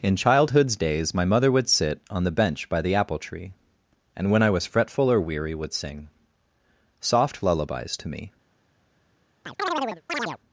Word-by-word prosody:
In 95 -1 +2
childhood's 140 +3 +4
days 80 -3 -2
my 90 -2 0
mother 120 +8 +4
would 130 -1 +1
sit 80 -10 +3
On 90 -3 -3
the 90 -3 -2
bench - - 0
by - - -1
the 90 +1 -1
apple 100 -7 -1
tree, 95 +4 -12 0.6
And 95 +3 -2
when 110 +1 +5
I 110 - +5
was 90 -4 0
fretful 115 +6 +1
or 120 - +4
weary 80 -2 -5
would 80 -1 -8
sing 75 +1 -7 0.9
Soft - - +1
lullabies 85 -6 -2
to - - -11
me. - - -11
95 Hz, 155 wpm, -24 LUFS, 80-110 Hz, 0.9 s, when